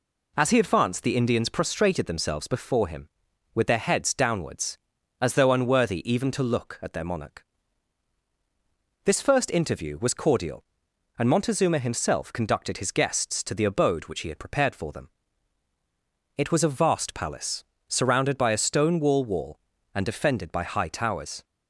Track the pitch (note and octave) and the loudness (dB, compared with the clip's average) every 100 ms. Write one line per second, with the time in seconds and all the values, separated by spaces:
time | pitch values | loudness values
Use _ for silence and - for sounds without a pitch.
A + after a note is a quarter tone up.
0 | _ _ _ - D3+ A#3+ F#3+ A3 G#2+ F2+ | _ _ _ -2 4 4 4 2 2 0
1 | - A#2+ A#2+ A#2 A2+ - E3 - G#3 E3+ | 0 2 2 2 0 -2 -2 2 2 2
2 | F#2 E2 - D2+ - A#2+ - A#2+ F#2 D2 | -4 -4 -4 -4 -4 -6 -2 0 0 -4
3 | D#2 _ _ _ _ A2+ A2+ A2+ - C#3 | -14 _ _ _ _ -2 2 0 0 -2
4 | - - B2 G#2+ C#2+ - - - _ _ | -2 0 0 0 -6 -8 -8 -10 _ _
5 | _ _ B2 C#3+ C3 B2+ A#2+ C3 A#2 F2 | _ _ 0 4 4 4 4 2 2 -2
6 | - A#2+ C3+ B2 B2+ A#2 - - F#2 E2+ | -2 0 0 -2 -2 -2 -4 -12 -8 -6
7 | E2+ E2+ C#2+ - _ _ _ _ _ _ | -6 -6 -8 -18 _ _ _ _ _ _
8 | _ _ _ _ _ _ _ _ _ _ | _ _ _ _ _ _ _ _ _ _
9 | - G3 - C4 - F3 D#3+ G#2 D2+ D2 | 0 2 4 4 4 0 0 -2 -4 -2
10 | A#2+ - E3 A#2+ E2 A1+ _ _ _ _ | -2 0 2 2 0 -10 _ _ _ _
11 | _ - A#2+ E3+ A3 G#3 F#3 D#3+ A#2+ A#2 | _ 0 2 4 2 2 2 2 0 -2
12 | - G2+ - - A2 A#2 - F#2 G2 - | 0 0 -2 -4 0 0 -2 -6 -4 0
13 | C3+ - - - - G#2+ G#2 G2+ D3 E2 | 0 -2 -4 -6 -6 0 0 2 2 0
14 | - - E2 D2+ - - C#3 - D2+ - | -6 -10 -8 -10 -8 -2 -2 -2 -10 -10
15 | C2 _ _ _ _ _ _ _ _ _ | -18 _ _ _ _ _ _ _ _ _
16 | _ _ _ - C#3+ E3 D#3+ C3 D#3+ A#2+ | _ _ _ -6 0 2 2 2 2 2
17 | - - D#2+ C#2 - - _ _ _ - | -4 -6 -8 -6 -8 -8 _ _ _ 0
18 | B2+ B2+ C3+ C3+ A#2+ G#2+ - D3 D#3 F3 | 2 2 2 0 0 2 0 2 2 2
19 | D3 C#3 B2 F2+ C#2 - _ _ _ G2+ | 2 2 0 -4 -4 -16 _ _ _ -4
20 | G2 - D#3 A#2 E2+ F2 E2+ G#2+ F2 - | -4 0 0 0 -2 -4 -4 -4 -4 -4
21 | A#2 F2+ C#2+ - _ _ | -4 -4 -8 -14 _ _